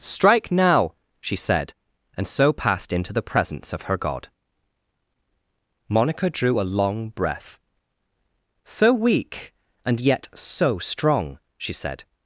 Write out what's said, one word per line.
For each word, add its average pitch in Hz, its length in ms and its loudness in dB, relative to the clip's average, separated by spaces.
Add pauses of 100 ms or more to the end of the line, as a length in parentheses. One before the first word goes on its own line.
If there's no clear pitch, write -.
"'Strike - 480 2
now,' 175 420 4 (260)
she - 160 -4
said, 82 380 0 (440)
and 95 100 -4
so 143 240 2
passed 101 400 -2
into 90 220 -2
the 113 80 -2
presence - 500 -4
of - 120 -8
her 95 140 -2
God." 69 320 -6 (1600)
Monica 123 420 0
drew 123 300 0
a 92 120 -2
long 101 380 -2
breath. 87 500 -6 (1040)
"So 226 300 2
weak 220 600 -2 (320)
and 120 160 0
yet 131 320 0
so - 460 0
strong," 101 580 -2 (180)
she - 180 -8
said. 67 300 -6 (220)